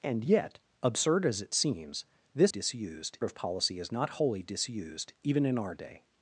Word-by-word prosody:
And 120 -6 -1
yet, 215 - +3 0.2
absurd 155 - +3
as 105 -8 +1
it - - -11
seems, 75 -3 +1 0.3
this 195 +7 +6
disused 105 - -4
of - - -3
policy 90 -1 -1
is 90 +3 -8
not 145 +6 -1
wholly 125 -11 0
disused 100 -4 -5
even 145 0 +3
in 130 -2 +2
our 95 -6 -4
day. - - -15
115 Hz, 175 wpm, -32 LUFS, 95-145 Hz, 0.3 s, this